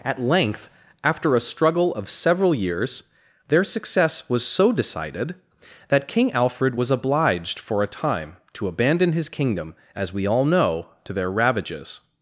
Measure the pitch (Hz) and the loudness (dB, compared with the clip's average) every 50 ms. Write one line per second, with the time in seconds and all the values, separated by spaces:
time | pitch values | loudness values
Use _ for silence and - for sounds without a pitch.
0 | - 131 135 - 123 123 160 185 147 104 104 - - - _ _ _ _ _ _ | -4 -4 -4 -2 0 2 2 2 2 0 -2 -6 -12 -20 _ _ _ _ _ _
1 | - 147 160 - - 160 135 147 - - - - 160 160 165 175 175 175 - 110 | -2 -2 -2 2 2 2 2 2 2 -2 -2 2 2 2 4 2 0 0 -2 -4
2 | 98 - - - - 165 180 185 196 180 160 120 95 87 85 85 110 - - - | -6 -6 -6 0 2 2 2 4 2 2 2 2 0 -2 -2 -2 -4 -4 -6 -10
3 | - _ _ _ _ _ _ _ _ - 139 170 196 - - 226 - - - 190 | -14 _ _ _ _ _ _ _ _ 2 2 2 2 2 -4 -4 -4 0 2 2
4 | 170 156 - - - - 123 120 - - - - 190 233 233 156 107 - - 85 | 2 2 0 -4 -4 -2 -2 -2 0 -2 2 4 4 4 4 2 -2 -2 -4 -6
5 | 80 76 69 87 120 160 180 - _ _ _ _ - - - - - _ 143 139 | -8 -6 -6 -6 -6 -6 -8 -12 _ _ _ _ -20 -20 -20 -20 -2 _ 0 0
6 | 139 - - 226 254 262 - 123 123 123 - - 131 131 120 123 123 120 135 120 | 0 0 0 0 0 2 2 2 2 2 2 2 0 0 2 0 0 0 0 0
7 | 131 131 139 151 160 135 92 87 85 - - - - - 113 101 104 98 - - | 0 0 0 2 2 2 2 0 -4 -8 -10 -10 -6 -2 0 0 0 0 -2 -4
8 | - 151 120 85 78 76 - _ _ _ _ - 101 92 85 - 117 135 160 170 | -2 -2 -2 -2 -4 -10 -16 _ _ _ _ -6 -6 -4 0 0 2 2 2 2
9 | 185 175 156 170 156 - - - 143 127 104 85 78 80 - _ _ _ _ 101 | 2 2 2 0 -4 -4 -4 -2 0 0 0 -2 -4 -8 -12 _ _ _ _ -6
10 | 98 87 90 101 95 101 110 123 139 147 175 180 139 92 82 82 85 - _ _ | -6 -4 -4 -2 0 2 2 2 2 2 2 2 2 2 0 -2 -6 -10 _ _
11 | _ - 95 98 92 90 95 107 117 127 123 107 85 - 82 73 67 - - - | _ -6 -4 -4 -2 -2 0 2 2 2 0 0 -4 -6 -10 -10 -10 -12 -14 -14
12 | _ _ _ _ | _ _ _ _